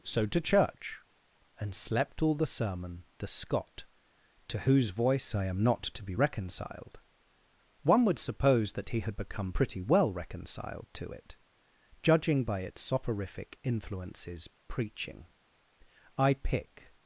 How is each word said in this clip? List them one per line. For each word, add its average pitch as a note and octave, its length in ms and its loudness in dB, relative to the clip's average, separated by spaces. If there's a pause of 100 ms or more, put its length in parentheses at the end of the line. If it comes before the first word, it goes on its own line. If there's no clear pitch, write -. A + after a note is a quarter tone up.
"So A2 220 2
to E3 160 0
church, - 600 2 (580)
and G2 160 -4
slept - 460 -2
all D#3 140 4
the D3 120 0
sermon, F2+ 580 -4 (140)
the G2 80 -6
Scot, - 580 -4 (600)
to A2 120 -2
whose C3 300 4
voice A#2+ 460 0
I G2 100 0
am F#2+ 180 0
not A#2 200 2
to - 200 -6
be G2 120 -6
reconciled - 880 -4 (840)
one A3+ 220 6
would F#3 140 2
suppose A#2+ 540 2
that - 160 -6
he A2+ 120 0
had G#2 140 -4
become G2 380 -6
pretty F#2+ 320 0
well C3+ 280 4
reconciled - 840 -8
to - 160 -8
it, - 280 -16 (640)
judging D#3 420 4
by G#2 180 -2
its - 200 -8
soporific - 840 -4
influences F#2 840 -6 (180)
preaching." - 600 -8 (880)
I C#3 160 4
pick - 600 -4 (100)